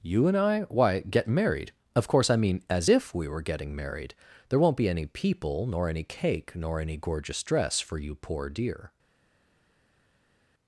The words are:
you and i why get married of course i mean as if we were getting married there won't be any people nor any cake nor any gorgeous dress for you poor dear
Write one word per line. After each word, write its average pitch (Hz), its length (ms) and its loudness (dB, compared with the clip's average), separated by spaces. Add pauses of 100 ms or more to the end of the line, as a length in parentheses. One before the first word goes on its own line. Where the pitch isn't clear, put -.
you 101 220 2
and 185 100 2
i 208 260 2
why 107 400 2
get 98 260 2
married 123 460 0 (220)
of 120 120 4
course 131 240 4
i 120 40 6
mean 98 360 2
as 90 180 2
if 254 260 4
we 82 140 -4
were 78 140 -6
getting 76 340 -6
married 73 400 -8 (340)
there 131 100 2
won't 156 180 4
be 110 120 2
any 82 180 0
people 82 600 -2
nor 87 220 0
any 80 160 -4
cake - 500 -4
nor 80 240 -4
any 78 180 -4
gorgeous 78 460 -6
dress 131 380 -2
for - 180 -8
you 73 160 -8
poor 71 340 -8
dear 110 440 -8 (1800)